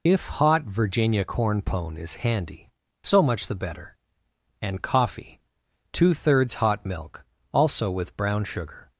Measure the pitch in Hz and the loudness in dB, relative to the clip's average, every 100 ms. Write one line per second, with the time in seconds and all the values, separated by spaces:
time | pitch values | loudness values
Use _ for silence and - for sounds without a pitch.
0 | 170 185 - - 151 160 131 101 107 117 | 2 2 0 0 2 2 0 -2 0 2
1 | 113 107 95 - 110 104 - 92 82 80 | 2 2 -2 -2 0 0 -2 -2 -4 -8
2 | 82 - 120 113 85 - _ _ _ _ | -8 -4 -2 -2 -6 -12 _ _ _ _
3 | - 202 143 117 - 95 90 80 - _ | 2 4 4 0 -4 -6 -6 -8 -16 _
4 | _ _ _ _ _ _ 101 92 - 131 | _ _ _ _ _ _ -6 -6 0 2
5 | 120 - - - _ _ _ _ _ - | 2 -4 -16 -20 _ _ _ _ _ 2
6 | 180 165 156 135 127 - 110 104 98 87 | 4 4 2 2 2 0 0 0 -4 -8
7 | 76 - _ _ _ 135 151 - 104 92 | -10 -16 _ _ _ 2 2 2 -2 -2
8 | 87 - 101 104 101 95 80 - - | -4 -2 0 0 -2 -6 -8 -14 -20